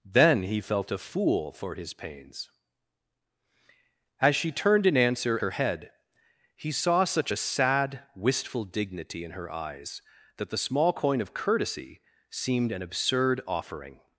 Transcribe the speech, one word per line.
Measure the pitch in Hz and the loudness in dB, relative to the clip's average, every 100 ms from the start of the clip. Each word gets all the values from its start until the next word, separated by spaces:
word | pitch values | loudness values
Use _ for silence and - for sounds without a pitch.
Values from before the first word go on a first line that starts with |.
Then | 98 110 160 123 | 4 8 8 6
he | 95 107 | 2 -2
felt | - 104 98 | 0 -2 0
a | 98 | -6
fool | - 180 190 101 76 | -4 0 2 2 -2
for | - 95 | -8 -8
his | 85 85 | -6 -10
pains; | - 85 71 67 - - _ _ _ _ _ _ _ _ _ _ _ _ _ _ _ _ _ | -10 -12 -12 -16 -16 -16 _ _ _ _ _ _ _ _ _ _ _ _ _ _ _ _ _
as | 139 | 2
she | 143 165 | 4 -2
turned | - 202 208 190 | 0 4 6 6
in | 139 | 6
answer | 123 123 123 113 | 4 2 -2 0
her | 98 | -2
head | - 127 85 - _ _ _ _ _ _ _ | 0 -2 -2 -10 _ _ _ _ _ _ _
he | 151 | -6
saw | 147 175 170 | -2 2 2
such | 185 165 147 | 2 0 -2
a | 101 | -4
sad, | - - 131 139 139 131 - | -4 0 2 2 0 -6 -16
wistful | 95 107 135 - 123 | -2 0 0 -4 -6
dignity | 98 107 104 92 - 87 | -4 -4 -4 -6 -10 -10
in | 82 | -8
her | 90 85 | -10 -8
eyes | 80 78 69 71 - _ - _ - | -6 -8 -8 -14 -16 _ -20 _ -8
that | 107 | -6
the | 110 | -4
small | - 135 170 | -2 2 2
coin | 165 143 135 | 2 2 2
of | 98 | -2
courtesy | - - 214 113 - 64 87 _ _ _ | -4 0 0 0 -6 -12 -18 _ _ _
seemed | - - 123 120 | -8 -2 0 0
an | 95 | -2
absurd | 92 - - 127 131 123 | -6 -4 0 2 2 0
offering. | - 85 - 78 69 65 _ | -2 -4 -4 -12 -12 -18 _